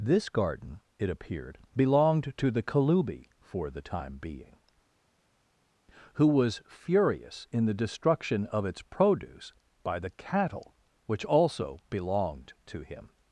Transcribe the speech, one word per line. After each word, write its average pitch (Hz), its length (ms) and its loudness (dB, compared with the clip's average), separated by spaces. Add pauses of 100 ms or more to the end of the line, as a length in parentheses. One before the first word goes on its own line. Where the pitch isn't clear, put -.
This 160 260 2
garden, 78 500 -2 (180)
it 95 140 0
appeared, 85 480 -8 (160)
belonged 143 640 4
to 139 120 2
the 117 140 0
Kalubi 139 640 2 (120)
for 85 300 -6
the 78 140 -10
time 69 340 -8
being, 71 380 -12 (1600)
who 151 140 4
was 127 400 4
furious 147 840 0
in 113 140 2
the 107 80 2
destruction 110 760 0
of 107 120 -2
its 95 200 -6
produce - 680 0 (320)
by 90 160 -4
the 85 100 -8
cattle - 680 -4 (300)
which 107 180 -2
also 143 540 0 (120)
belonged 90 600 -4 (140)
to - 160 -12
him. - 300 -16 (200)